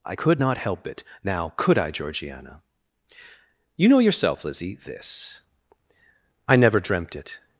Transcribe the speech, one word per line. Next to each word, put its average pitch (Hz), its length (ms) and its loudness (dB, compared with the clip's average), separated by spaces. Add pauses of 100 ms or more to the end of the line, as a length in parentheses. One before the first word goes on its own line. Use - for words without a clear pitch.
"I 90 100 -10
could 156 280 -2
not 131 200 0
help - 280 -6
it, - 180 -12 (200)
now, 87 320 -4
could 165 220 2
I, 80 120 -2
Georgiana? 69 720 -12 (1160)
You 185 100 4
know 269 120 8
yourself, 101 440 2
Lizzie, 85 320 -8
this - 640 -12 (1080)
I 131 80 6
never 113 240 6
dreamt 92 360 -4
it. - 240 -16 (200)